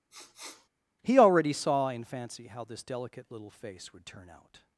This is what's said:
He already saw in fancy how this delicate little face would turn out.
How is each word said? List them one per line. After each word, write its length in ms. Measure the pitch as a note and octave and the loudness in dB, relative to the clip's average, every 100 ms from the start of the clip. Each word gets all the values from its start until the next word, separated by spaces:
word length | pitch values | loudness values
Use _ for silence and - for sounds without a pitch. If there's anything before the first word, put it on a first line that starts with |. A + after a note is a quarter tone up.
| _ - - - - - _ _ _ _ | _ -20 -20 -20 -20 -20 _ _ _ _
He 160 | - C4 | 4 8
already 340 | G#3 F3 D3 | 8 8 2
saw 360 | C#3 E3 C#3 C3+ | -2 0 0 0
in 160 | A#2+ | -4
fancy 440 | A#2 C3 A#2+ - A#2 | -10 -12 -12 -14 -16
how 160 | A#2 | -16
this 180 | A2+ A2 | -14 -16
delicate 440 | - B2 B2 - B2 | -10 -10 -10 -14 -18
little 220 | A2+ G#2 | -16 -16
face 420 | - A2+ F2+ - | -16 -16 -14 -20
would 120 | F#2 | -20
turn 240 | F2 G#2+ F2+ | -20 -20 -20
out. 320 | D#2 _ - _ | -20 _ -20 _